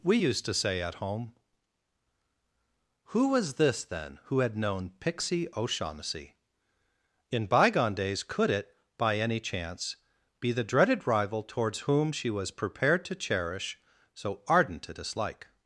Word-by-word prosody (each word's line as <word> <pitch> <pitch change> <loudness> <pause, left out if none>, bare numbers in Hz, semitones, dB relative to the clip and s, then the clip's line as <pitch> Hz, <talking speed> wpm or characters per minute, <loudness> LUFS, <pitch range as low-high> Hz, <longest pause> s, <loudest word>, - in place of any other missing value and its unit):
"We 195 +6 +5
used 235 - +2
to 110 - -1
say 95 -2 +1
at 85 0 -5
home." 110 +4 -6 1.7
Who 255 +6 +3
was 235 - +2
this, 145 -5 +3
then, 75 -5 -9
who 135 - +1
had 120 -4 +1
known 95 -4 -2
Pixie 170 +1 -1
O'Shaughnessy 80 -9 -4 1.0
in 115 -3 0
bygone 175 - +5
days 95 -2 -1
could - - +1
it - - -1 0.2
by 110 -2 +2
any 115 +1 0
chance 90 -7 -5 0.4
be 120 - 0
the 125 +1 0
dreaded 135 - +4
rival 105 0 +1
towards 110 -1 -2
whom 150 +2 +3
she 145 -5 -2
was 100 -3 -3
prepared 135 - +1
to 190 - -5
cherish 95 - -3 0.3
so - - -6
ardent - - +4
a - - -9
dislike? - - -6
115 Hz, 145 wpm, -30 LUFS, 100-145 Hz, 1.7 s, We